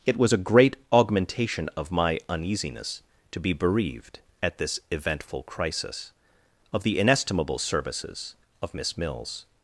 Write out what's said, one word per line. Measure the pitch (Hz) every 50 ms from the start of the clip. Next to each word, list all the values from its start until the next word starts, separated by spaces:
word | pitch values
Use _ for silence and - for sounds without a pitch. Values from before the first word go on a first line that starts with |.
| _
It | - 120
was | - 123 107
a | 117 101
great | 92 - 104 120 131 135 - - - _
augmentation | 117 120 117 104 107 98 92 - - - 117 113 - - 80 76 -
of | 78 78 80
my | 87 85 85 85 82 - - -
uneasiness | 90 80 82 92 107 101 - 76 60 55 52 - - - _ _ _ _ _ _
to | - 87
be | 78 90
bereaved, | 87 69 87 87 98 117 104 73 60 57 - - - - _ _ _ _
at | - 87 - -
this | 78 73 - - _ _
eventful | - 78 - 82 78 73 - - - 67
crisis, | - - - - 87 80 - - - - - - - - _ _ _ _ _ _ _ _ _ _ _ _
of | - 107
the | - 110 95 82
inestimable | 101 120 139 135 - - 101 85 78 73 67 64
services | - - - 76 69 65 - - - - - - - - - _ _ _ _ _
of | - 92 -
Miss | - - - -
Mills. | - 87 80 69 - - - - - - _ _ _